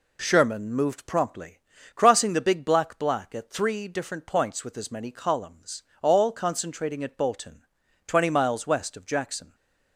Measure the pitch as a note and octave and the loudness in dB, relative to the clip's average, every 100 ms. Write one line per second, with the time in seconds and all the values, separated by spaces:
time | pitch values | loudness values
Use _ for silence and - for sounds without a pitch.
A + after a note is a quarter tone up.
0 | _ - - F3 B2+ G#2+ G#2 B2 C#3+ C3+ | _ -10 4 4 4 0 -6 -2 -2 -4
1 | - E3+ C3+ - E2+ _ _ - - - | -4 -2 -2 -6 -16 _ _ -20 -20 4
2 | A3+ A3+ A3 E3 D#3 F3 D3 D#3+ D#3+ - | 6 6 2 0 0 0 2 2 2 -4
3 | D3 A#2+ F#2+ A#2 - - G#3+ G#3+ G3+ F3+ | -2 -2 -6 -12 -10 -4 -4 -4 -8 -8
4 | E3 E3+ - F3+ A#2 - B2 A#2 G#2 A2+ | -8 -12 -2 0 0 -4 -10 -10 -10 -10
5 | A#2+ - F3 D3 F2 E2+ - - _ _ | -10 -6 -2 -2 -4 -18 -16 -16 _ _
6 | D3 F#3 A3+ A3+ F3+ E3 E3+ - D#3 C#3+ | 4 4 4 0 -4 -4 -8 -6 -6 -6
7 | C#3 - C#3 G#2+ F2+ D#2 _ _ _ _ | -8 -2 -2 -2 -14 -20 _ _ _ _
8 | - E3 E3+ D3+ B2+ A#2 - C#3+ - G#2 | 0 2 4 4 2 0 0 -2 -2 -14
9 | - C#3+ B2+ - F2+ _ _ _ _ | -4 -4 -4 -10 -12 _ _ _ _